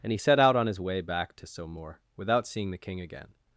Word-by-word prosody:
And 115 - -5
he 110 - -1
set 140 +7 +4
out 130 -1 +7
on 120 -2 +2
his 105 -3 -5
way 95 +1 -4
back 85 0 -6
to - - -19
Saumur 80 -1 -14 0.2
without 120 -1 0
seeing 100 -4 -7
the 90 - -10
king 95 -1 -11
again. 85 - -16
95 Hz, 255 wpm, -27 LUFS, 85-115 Hz, 0.2 s, out